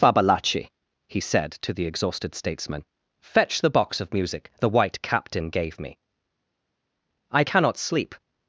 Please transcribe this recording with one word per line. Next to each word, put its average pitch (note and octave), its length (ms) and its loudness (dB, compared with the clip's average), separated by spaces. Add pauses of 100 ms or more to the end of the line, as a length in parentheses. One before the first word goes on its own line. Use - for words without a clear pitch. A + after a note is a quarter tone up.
"Babalatchi," G2 680 4 (360)
he - 120 -4
said D#2 340 -2
to - 220 -8
the F2+ 120 -4
exhausted F2 480 -4
statesman, - 520 -8 (340)
"fetch - 400 0
the D#3+ 100 2
box B2 300 0
of F#2+ 140 -6
music F#2 460 -4
the A#2+ 100 2
white G#2 320 2
captain F2 480 -4
gave E2 300 -4
me. C#2 180 -12 (1300)
I D3 120 4
cannot D3+ 360 2
sleep." - 360 -4 (340)